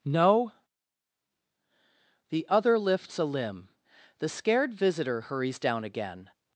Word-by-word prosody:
No. 190 +10 +4 1.8
The 160 +1 -2
other 220 +3 +5
lifts 190 -2 -1
a 165 - +2
limb 110 -11 -6 0.5
the 155 - -1
scared 245 - +1
visitor 170 - 0
hurries 130 +1 -4
down 115 -2 -1
again. 100 -3 -9
155 Hz, 110 wpm, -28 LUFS, -, 1.8 s, other